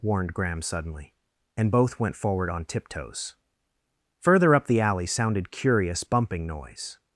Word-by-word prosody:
warned 100 -6 -2
Graham 85 -3 -3
suddenly, 80 -3 -7 0.4
and 110 -1 +1
both 125 +2 +2
went 110 -3 -2
forward 95 -4 -2
on 85 -1 -6
tiptoes. - - -8 0.8
Further 175 -3 +7
up 145 - +4
the 120 -2 +4
alley 95 -5 +1
sounded 105 -1 -1
curious 100 -10 +1
bumping 100 -9 -1
noise. 75 -6 -10
95 Hz, 145 wpm, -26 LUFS, 85-115 Hz, 0.8 s, Further